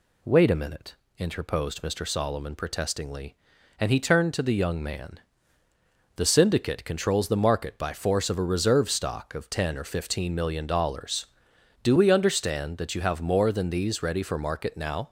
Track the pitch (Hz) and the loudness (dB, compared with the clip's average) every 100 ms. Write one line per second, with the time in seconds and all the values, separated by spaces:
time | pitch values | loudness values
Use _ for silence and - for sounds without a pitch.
0 | _ _ - 143 156 82 73 80 - - | _ _ 2 4 6 4 -2 -10 -16 -20
1 | _ _ 87 - 85 85 71 - 78 - | _ _ -6 -6 -4 -2 -2 -4 -8 -6
2 | 76 - 73 71 73 73 85 - 78 - | -4 -4 -4 -4 -8 -8 -6 -4 -4 -6
3 | 73 69 71 _ _ _ _ _ 107 131 | -8 -10 -12 _ _ _ _ _ 0 2
4 | - 170 170 147 131 107 87 82 76 71 | 4 2 4 -2 0 0 0 0 -4 -8
5 | 65 - _ _ _ _ _ _ _ _ | -12 -16 _ _ _ _ _ _ _ _
6 | _ - 87 - 202 - - 73 - 82 | _ -2 4 6 6 4 -2 -8 -6 -4
7 | - 101 98 104 110 113 67 _ 76 76 | 0 0 2 2 4 2 -2 _ -8 -2
8 | 104 98 - 92 90 90 101 135 117 - | 0 0 0 -2 0 2 4 4 2 -2
9 | 69 55 - 78 - - 87 76 76 87 | -4 -6 -10 -12 -6 -2 -2 -2 -4 -6
10 | - - 87 85 82 80 78 85 80 67 | -4 -4 -2 -2 -2 -2 -2 0 0 -2
11 | - - - _ _ _ _ _ 120 139 | -8 -8 -8 _ _ _ _ _ 4 6
12 | 196 135 98 - 87 73 73 85 85 90 | 6 6 4 0 -2 -2 -4 -6 -6 -2
13 | 92 82 82 92 107 104 90 87 101 110 | -2 -2 2 4 4 2 -2 0 -2 -2
14 | 85 87 95 78 76 78 - - 76 76 | -2 -2 -2 -4 -2 -4 -6 -6 -6 -6
15 | 139 | -6